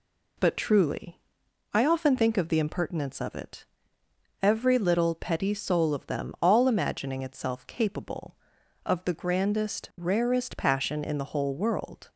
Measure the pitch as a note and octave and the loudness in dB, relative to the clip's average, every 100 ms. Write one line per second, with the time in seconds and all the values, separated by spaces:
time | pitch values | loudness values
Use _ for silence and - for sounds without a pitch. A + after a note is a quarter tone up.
0 | _ _ _ _ F3+ - - G#3+ D#3 - | _ _ _ _ 0 0 2 4 4 -2
1 | - - _ _ _ _ _ G#3+ C#4 E4 | -10 -18 _ _ _ _ _ 0 2 4
2 | D4 B3+ A3+ A3 D#3+ D#3+ D3+ - F3 E3 | 2 4 2 2 0 0 0 -2 -2 -2
3 | C#3 - B2+ - - - - _ _ _ | -4 -6 -6 -6 -10 -16 -20 _ _ _
4 | _ _ _ _ G3 A3 B3+ B3+ F#3 E3+ | _ _ _ _ 2 4 2 4 4 4
5 | E3+ E3 - E3 G3 G#3 - F3 D#3+ D3 | 2 0 -2 -2 0 -4 -2 0 2 0
6 | - - C3+ - F3 A3+ B3+ A3 C#3 C#3 | -4 -6 -6 0 4 4 4 2 -2 -4
7 | C#3 C3 C3 - C3 B2+ - - G#3+ D3 | -6 -6 -6 -6 -6 -6 -10 -4 -2 -2
8 | - - - _ _ _ _ _ - F3+ | -8 -10 -10 _ _ _ _ _ -4 -2
9 | - E3 F3+ F3+ G3+ G#3+ G#3+ - - - | -2 -4 -2 0 0 0 -2 -6 -14 -8
10 | E3+ G#3 A#3+ B3+ - - - C3+ - D3+ | -2 0 2 0 -2 -2 0 0 -2 -4
11 | - D3 C#3 D3 C#3 C#3 A3 G3+ - - | -2 -2 -2 -2 -2 -2 -2 -2 -6 -14
12 | - | -20